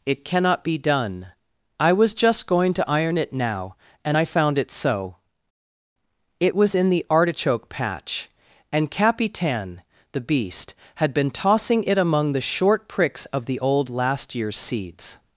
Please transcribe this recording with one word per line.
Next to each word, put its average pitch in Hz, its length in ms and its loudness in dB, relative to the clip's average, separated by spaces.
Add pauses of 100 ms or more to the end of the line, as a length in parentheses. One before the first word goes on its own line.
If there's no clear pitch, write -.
It 139 200 -4
cannot 180 380 0
be 165 140 -2
done. 117 500 -2 (520)
I 165 140 4
was 214 200 4
just - 340 0
going 180 280 2
to - 140 -2
iron 160 280 0
it 156 160 -4
now, 107 420 -4 (280)
and 151 140 0
I 160 100 4
found 151 320 2
it 135 140 0
so 98 460 -4 (1200)
It 175 160 2
was 202 200 2
in 185 160 4
the 175 200 0
artichoke 156 600 2
patch, - 600 -6 (420)
and 151 180 0
Capitan, 180 920 -2 (300)
the 135 80 -4
beast, 120 540 -4 (220)
had 147 180 0
been 143 160 2
tossing 220 540 2
it 196 140 2
among 151 340 2
the 135 80 0
short 202 480 0
pricks - 380 -2
of 127 200 -6
the 131 140 -4
old 135 300 0
last 127 440 -2
year's 110 240 -4
seeds." - 600 -8 (180)